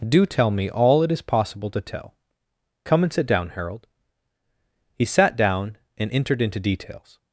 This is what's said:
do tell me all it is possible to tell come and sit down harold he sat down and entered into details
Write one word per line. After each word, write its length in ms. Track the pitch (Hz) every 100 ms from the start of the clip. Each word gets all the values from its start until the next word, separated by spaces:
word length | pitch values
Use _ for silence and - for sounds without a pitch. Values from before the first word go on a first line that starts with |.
| 113
do 180 | 156
tell 260 | 196 - 113
me 180 | 101 95
all 340 | 110 123 151
it 80 | 160
is 100 | 165
possible 480 | - 113 107 101 104
to 120 | 101
tell 340 | - 80 - _ _ _ _ _ _ _
come 200 | - 160
and 100 | 175
sit 120 | -
down 240 | 139 98 85
harold 380 | - 87 107 _ _ _ _ _ _ _ _ _ _ _
he 100 | _
sat 300 | 117 - 196
down 420 | 117 104 92 101 107 _ -
and 140 | 107
entered 300 | 131 135 127
into 180 | 113 101
details 600 | 98 92 - - _ _ _